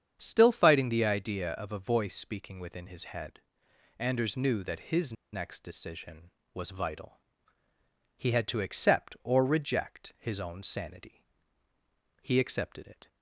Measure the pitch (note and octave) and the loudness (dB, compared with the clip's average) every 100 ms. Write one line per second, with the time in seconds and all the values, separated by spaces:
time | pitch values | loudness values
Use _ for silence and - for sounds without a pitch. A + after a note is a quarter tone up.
0 | _ _ - - A#3 - E3 C#3+ B2+ A2+ | _ _ -2 6 6 8 6 6 4 2
1 | G#2+ G#2 G2 G2+ F2 - G#2 G2+ G2 A#2 | 2 0 -2 -2 -2 -4 -6 -8 0 0
2 | G2+ - - G2+ - F#2+ F2 F2+ F2 F2 | 0 -6 -6 -8 -10 -12 -10 -10 -12 -10
3 | - F2 D#2+ - _ _ _ _ _ - | -8 -8 -10 -14 _ _ _ _ _ -6
4 | B2 B2 A2+ - C3+ A2 F#2 E2+ - D#3+ | -4 -2 -2 0 0 0 -2 -8 -2 -2
5 | C#3+ A2+ _ G2+ F2 - - - - E2 | -2 -8 _ -8 -8 -10 -10 -8 -8 -8
6 | - D#2+ E2+ _ _ F#2 F2+ F#2 E2+ D#2 | -12 -16 -20 _ _ -6 -6 -4 -4 -4
7 | - _ _ _ _ _ _ _ _ _ | -14 _ _ _ _ _ _ _ _ _
8 | _ _ B2 A#2 A2+ A#2 F#2+ - - - | _ _ 0 0 0 -4 -2 2 4 4
9 | - - - C3 C3 D#3 C#3+ G#2+ - - | 0 -14 2 4 4 2 0 -4 -4 -18
10 | - _ A#2+ G2 F2+ F2 - - D#2+ D#2+ | -20 _ -6 -4 -6 -6 -4 -4 -6 -12
11 | - _ _ _ _ _ _ _ _ _ | -20 _ _ _ _ _ _ _ _ _
12 | _ _ - B2+ A#2+ - F#2 - - - | _ _ 2 2 4 -2 -2 -8 -16 -20
13 | - _ | -20 _